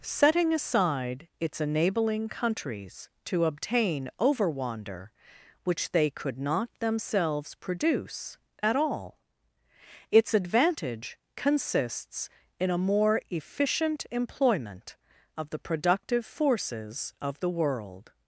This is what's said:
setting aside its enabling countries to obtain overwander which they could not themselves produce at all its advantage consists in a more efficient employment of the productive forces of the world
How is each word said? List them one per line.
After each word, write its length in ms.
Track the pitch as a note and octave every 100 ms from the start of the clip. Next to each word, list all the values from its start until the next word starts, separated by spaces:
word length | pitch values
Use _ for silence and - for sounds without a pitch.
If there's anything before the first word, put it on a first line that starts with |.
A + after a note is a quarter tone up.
setting 480 | - - D4 E4 E4
aside 760 | D#4+ - A3+ F3 C#3 B2 B2+ - _
its 220 | D#3+ -
enabling 640 | D3+ D3+ F3 G#3 A3 G#3+ A3
countries 840 | - A#3 A3 C#3+ G#2 G2 - - _
to 200 | - F3
obtain 640 | E3 D3 - A#3+ G#3+ D3 C3 -
overwander 880 | B3 C4 F#3 C#3 B2+ A2+ G#2 F2+ G2 _ - - - _
which 280 | - F3 -
they 180 | E3+ D#3
could 300 | - C#3+ B2+
not 300 | C#3 E3 A#3 _
themselves 760 | A3+ A3 - G#3 E3 D3+ D3
produce 880 | - - F3+ D#4+ A#3 F#2+ - - - _ _
at 120 | G#3+
all 440 | B3+ D4+ C#3+ F#2 _ _ _ _ _ _ _ - - _
its 240 | G#3+ -
advantage 840 | G#3+ F3+ A3 D#4+ D#4+ C#3 A2+ - - _
consists 920 | - C#4+ D4 - - A#2+ - - - - _ _ _
in 120 | F3+
a 80 | F3+
more 420 | F#3+ G3+ G#3+ A3 _
efficient 800 | E3 - - C#4+ - D#4 D#4 -
employment 880 | A#3+ B3 - C4 F#3 G#2+ F#2 - - _ _ _ -
of 120 | D3+
the 100 | D3+
productive 680 | - D3+ F3 F#3+ - A#3+
forces 880 | A3+ - D4+ A#3 - A2+ G#2+ A#2+ - _
of 220 | C#3+ C#3
the 80 | F3+
world 640 | E3+ D3+ B2+ G#2 F#2 - _